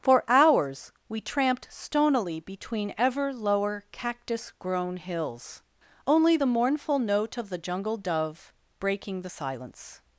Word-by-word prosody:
For 260 Hz, -1 st, +6 dB
hours 245 Hz, -, +5 dB, 0.2 s
we 220 Hz, 0 st, -5 dB
tramped 260 Hz, -1 st, 0 dB
stonily 260 Hz, -, +1 dB
between 200 Hz, +4 st, -6 dB
ever 270 Hz, +3 st, +1 dB
lower 205 Hz, -2 st, 0 dB
cactus 240 Hz, -1 st, -5 dB
grown 180 Hz, -1 st, -3 dB
hills, 165 Hz, -9 st, -6 dB, 0.4 s
only 320 Hz, +2 st, +6 dB
the 290 Hz, -3 st, +2 dB
mournful 275 Hz, +4 st, +2 dB
note 215 Hz, 0 st, 0 dB
of 230 Hz, -4 st, -5 dB
the 180 Hz, -, -4 dB
jungle 185 Hz, +6 st, -3 dB
dove 160 Hz, -6 st, -4 dB, 0.3 s
breaking 195 Hz, -1 st, -2 dB
the 185 Hz, -, -9 dB
silence. 135 Hz, -6 st, -9 dB
210 Hz, 130 wpm, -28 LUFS, 180-255 Hz, 0.4 s, For